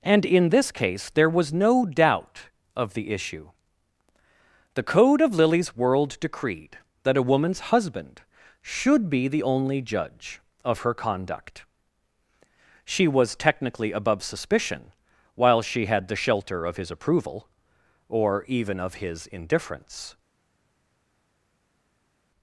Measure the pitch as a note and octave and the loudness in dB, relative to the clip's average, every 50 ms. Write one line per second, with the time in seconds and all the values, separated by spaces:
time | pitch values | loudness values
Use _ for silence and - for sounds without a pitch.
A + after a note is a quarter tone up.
0 | - F3+ G3+ G#3 - - F3+ F3+ F3+ E3 F3 C4+ C4+ - - - A#2+ F#2 F2+ G2+ | 4 4 4 4 6 4 4 4 6 6 4 4 2 2 -2 -2 -2 -2 -2 -4
1 | - - - D3+ D#3 D#3+ E3 F3+ E3+ C#3 D#3 F3 G3+ A3+ B3 B3+ A#3+ F3+ C3+ - | -10 -2 2 4 4 4 4 2 0 0 0 2 4 4 4 4 2 0 2 4
2 | D#3+ D3+ A2 E2+ - _ _ - - - _ _ _ _ _ B2 B2 G2+ - A#2 | 4 4 4 2 -2 _ _ -20 -20 -20 _ _ _ _ _ -6 -6 -4 -4 -6
3 | G#2 G#2+ G#2+ F#2+ - - - D#2 D2+ D2+ _ _ _ _ _ _ _ _ _ _ | -4 -4 -6 -6 -6 -10 -12 -14 -16 -20 _ _ _ _ _ _ _ _ _ _
4 | _ _ _ _ _ _ _ _ _ _ _ _ _ _ _ C3+ - - - F3+ | _ _ _ _ _ _ _ _ _ _ _ _ _ _ _ -6 -6 2 4 6
5 | A#3 C4+ D4 C#4+ D#4+ C#4 G3+ D#3+ D#3+ D#3+ E3 E3+ F3 - - A2+ B2 B2+ C3 C#3 | 6 6 6 4 2 2 4 4 4 4 4 0 -2 -4 -4 -2 0 2 2 2
6 | D3 C#3 - - - D#3 - - - A#2+ F2+ D#2 D#2 _ - - _ _ _ _ | 0 -2 -4 -8 -8 -8 -6 -6 -6 -6 -6 -8 -12 _ -20 -20 _ _ _ _
7 | _ C3 C3+ C#3 B2+ B2 C3+ C3+ D3+ F3 F#3+ - - - A3+ B3 G#3+ D#3+ G#2+ F#2+ | _ 0 0 2 2 2 2 2 2 -2 -4 -6 -2 2 2 2 2 0 -8 -10
8 | D2+ C2 - - _ _ _ _ _ - _ _ _ - - - - B3+ D4 C#4+ | -14 -14 -20 -20 _ _ _ _ _ -20 _ _ _ -12 -10 -4 0 2 2 2
9 | G#3+ E3 C#3+ B2+ B2+ C3+ C#3 D#3 G2 C3 C3 C3 C3+ C3+ C#3 C#3 B2+ G#2+ A2 G2 | 2 0 0 0 0 0 -2 -2 0 0 0 0 0 -2 -4 -4 -4 -4 -4 -4
10 | D#2+ - _ _ - - - - _ _ _ _ _ B2 A2+ - - A#2+ A#2 - | -4 -6 _ _ -18 -18 -18 -20 _ _ _ _ _ -4 -4 -2 -2 -4 -4 -2
11 | - A2+ G2 F#2 F#2 F2 E2+ - _ - _ - - _ _ _ _ _ _ _ | -4 -4 -4 -4 -6 -8 -10 -10 _ -20 _ -20 -20 _ _ _ _ _ _ _
12 | _ _ _ _ _ _ _ _ _ _ _ _ _ _ _ _ _ - - - | _ _ _ _ _ _ _ _ _ _ _ _ _ _ _ _ _ -8 0 0
13 | F#3 D#3+ C3+ C3+ B2 A2 - - - D#3 - - C#3 A#2+ - - A2+ G#2+ F2 G#2 | 2 2 4 2 2 2 -2 0 0 0 0 0 -6 -8 -6 -6 -6 -6 -4 -2
14 | G#2 A2+ G#2+ G2 - - - - - _ G3+ A3+ - - - C2+ A#1 - _ _ | -2 -2 -2 -2 -4 -12 -12 -14 -4 _ -2 -2 -2 -4 -8 -10 -12 -20 _ _
15 | _ _ _ _ _ _ _ - B2 B2 A#2+ A#2 G#2+ - - B2 A2 F#2 A2+ G2+ | _ _ _ _ _ _ _ 2 4 6 6 4 2 -2 -4 -4 -2 0 0 -2
16 | F#2+ - A2+ - - - A2+ G2+ - - F#2+ F2 E2 F2 F2 - F#2 E2+ F2 - | -2 -4 -6 -4 0 0 0 0 -2 -6 -8 -6 -6 -6 -6 -6 -10 -10 -12 -8
17 | - - E3 E3+ - D2+ D2 G#2+ _ _ _ _ _ _ _ _ _ _ _ _ | -2 0 0 0 -2 -4 -14 -14 _ _ _ _ _ _ _ _ _ _ _ _
18 | _ _ A2+ A2+ G#2+ G2+ G2 G2+ - - C3 A#2+ A2+ G2+ G2 F#2 F2+ F#2 - - | _ _ -2 0 0 0 0 -2 -4 -4 -4 -4 -2 -4 -4 -6 -6 -8 -8 -8
19 | G#2 F2 E2 D#2+ - - - F2+ E2+ E2 D3+ E3 - - D#2 B1+ - _ - - | -10 -10 -10 -10 -14 -14 -14 -14 -4 -2 -2 -4 -2 -6 -14 -14 -14 _ -18 -16
20 | - - - _ _ _ _ _ _ _ _ _ _ _ _ _ _ _ _ _ | -16 -18 -20 _ _ _ _ _ _ _ _ _ _ _ _ _ _ _ _ _
21 | _ _ _ _ _ _ _ _ _ _ _ _ _ _ _ _ _ _ _ _ | _ _ _ _ _ _ _ _ _ _ _ _ _ _ _ _ _ _ _ _
22 | _ _ _ _ _ _ _ _ | _ _ _ _ _ _ _ _